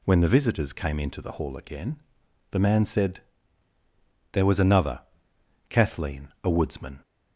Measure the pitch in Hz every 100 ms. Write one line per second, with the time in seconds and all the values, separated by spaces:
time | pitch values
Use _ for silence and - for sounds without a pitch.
0 | - 92 85 123 135 - 69 - 82 76
1 | 71 - - - 73 65 - 73 101 151
2 | _ _ _ _ _ 95 101 107 104 -
3 | 98 - _ _ _ _ _ _ _ _
4 | _ _ _ 98 98 95 95 98 73 64
5 | _ _ _ _ _ _ _ 120 104 -
6 | 76 69 71 _ 95 85 76 - 71 69
7 | _ _ _